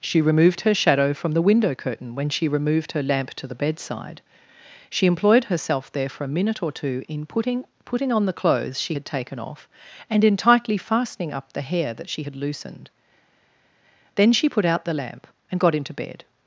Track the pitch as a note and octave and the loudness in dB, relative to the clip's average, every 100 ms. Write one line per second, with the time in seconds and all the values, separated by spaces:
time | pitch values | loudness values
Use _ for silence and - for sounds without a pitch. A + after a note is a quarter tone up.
0 | - E3 D#3 D#3 E3+ F3 G#3+ G#3 - C#3 | 2 2 4 6 4 4 0 2 2 4
1 | C#3 C#3+ E3 D#3 F3 A3+ G3+ C3+ C3 A#2 | 2 0 -2 2 4 4 2 -2 -6 -6
2 | B2 B2 D3 - D#3 D3 D3 D#3 D3+ D#3 | -8 -4 -4 -2 -2 0 0 0 -2 -4
3 | C3+ C#3 B2+ - B2 B2 D3+ D#3 - A#2+ | 0 -2 -2 -10 -12 -4 -2 -4 -8 -8
4 | - D#3 _ _ _ - - - - - | -10 -16 _ _ _ -20 -20 -20 -10 0
5 | F#3 F3 G#3 A#3 - F3 - C#3 - C#3+ | 2 4 4 4 4 -4 0 -2 -2 -6
6 | C3+ - C3+ D3+ G#3 A3 D#3+ - C#3+ B2+ | -6 -4 -4 -2 -2 -2 -6 -4 -4 -4
7 | - D3+ D3+ A3+ A#3+ B3 - _ - A#3+ | -6 -8 -4 -2 -2 -4 -6 _ -6 -4
8 | C4+ A3+ G3+ - F3 B2+ B2+ C3 - D3 | 0 2 0 0 2 2 0 -6 -6 -6
9 | C#3+ C#3 B2 B2+ A2+ D3 - _ - - | -4 -6 -6 -8 -10 -12 -18 _ -20 -20
10 | - G#3+ G#3+ G3+ A#3 A#3+ A#3 G#3+ - A3+ | -2 4 4 4 4 4 2 -4 0 -2
11 | B3 - E3 C#3 _ D3 C3 F3 C#3 A#2 | -2 -6 -6 -6 _ -8 -4 -4 -4 -6
12 | - - C#3+ C3+ C#3+ D3 - - C3 _ | -10 -8 -8 -6 -6 -6 -12 -16 -20 _
13 | _ _ _ _ _ _ _ _ _ _ | _ _ _ _ _ _ _ _ _ _
14 | _ - G#3+ A#3 D4 - F3 E3 - D3+ | _ 4 4 4 2 2 2 0 -2 -4
15 | B2 B2+ - _ _ F3+ F3 D3+ C#3+ C#3+ | -6 -12 -20 _ _ 2 4 2 -4 -8
16 | A2+ - - _ | -10 -12 -20 _